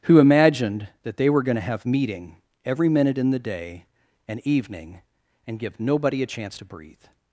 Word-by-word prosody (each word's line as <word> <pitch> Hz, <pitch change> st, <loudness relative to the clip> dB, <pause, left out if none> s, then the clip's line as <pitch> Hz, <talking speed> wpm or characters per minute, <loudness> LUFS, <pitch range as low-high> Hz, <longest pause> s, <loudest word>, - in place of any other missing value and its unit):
Who 170 Hz, -, +8 dB
imagined 140 Hz, -8 st, +5 dB, 0.2 s
that 115 Hz, -3 st, -10 dB
they 135 Hz, +1 st, +2 dB
were 145 Hz, -2 st, +2 dB
going 125 Hz, -2 st, -1 dB
to -, -, -5 dB
have 110 Hz, -3 st, -7 dB
meeting 105 Hz, -11 st, -3 dB, 0.3 s
every 165 Hz, +6 st, 0 dB
minute 140 Hz, -3 st, +2 dB
in 130 Hz, 0 st, +1 dB
the 130 Hz, -1 st, 0 dB
day 90 Hz, -7 st, -10 dB, 0.4 s
and 110 Hz, +2 st, -9 dB
evening, 95 Hz, -, -4 dB, 0.4 s
and 110 Hz, -1 st, -10 dB
give 115 Hz, -4 st, -10 dB
nobody 135 Hz, +2 st, -1 dB
a -, -, -5 dB
chance 105 Hz, -3 st, -10 dB
to 105 Hz, -, -17 dB
breathe?" 80 Hz, -4 st, -21 dB
120 Hz, 190 wpm, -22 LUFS, 100-140 Hz, 0.4 s, Who